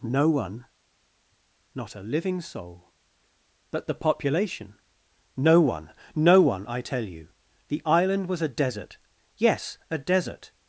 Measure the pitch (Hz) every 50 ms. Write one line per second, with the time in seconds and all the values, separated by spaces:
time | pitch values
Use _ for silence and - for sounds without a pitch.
0 | - 113 123 135 147 160 156 135 101 90 101 120 123 _ _ _ _ _ _ _
1 | _ _ _ _ _ _ _ _ _ _ _ _ _ _ _ 135 117 104 - 104
2 | 95 107 131 160 170 190 185 180 165 - - 107 90 87 87 87 _ _ _ _
3 | _ _ _ _ _ _ _ _ _ _ _ _ _ _ - 160 - - 143 -
4 | - 156 151 - - 139 139 170 214 190 - - 101 101 104 _ _ _ _ _
5 | _ _ _ _ _ _ _ 131 135 160 165 175 165 127 87 78 78 78 - -
6 | - - - 156 156 170 185 190 175 131 101 92 101 113 120 127 123 - 135 127
7 | 113 98 87 82 80 _ _ _ _ _ _ _ _ _ 147 - _ 160 160 170
8 | 185 190 196 196 190 175 185 151 165 143 117 - 143 131 113 104 - - - _
9 | _ _ _ _ _ _ _ _ 220 233 139 - - - - _ _ _ 165 147
10 | 135 - 180 190 151 120 - - - - _ _ _